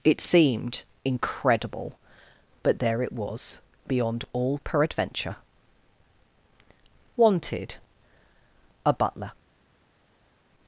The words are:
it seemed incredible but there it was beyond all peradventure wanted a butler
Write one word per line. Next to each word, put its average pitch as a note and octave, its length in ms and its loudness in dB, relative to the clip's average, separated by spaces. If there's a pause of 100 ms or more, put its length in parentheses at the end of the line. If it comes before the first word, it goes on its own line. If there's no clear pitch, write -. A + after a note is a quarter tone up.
it D3+ 160 4
seemed B2 640 4 (240)
incredible A#2 880 -2 (680)
but - 160 2
there A#2 240 -2
it - 100 -6
was A2 460 -6 (280)
beyond A#2 460 -2
all C3 300 -2
peradventure - 760 -4 (1800)
wanted F#3+ 580 2 (1080)
a D3 100 2
butler - 400 -4 (1300)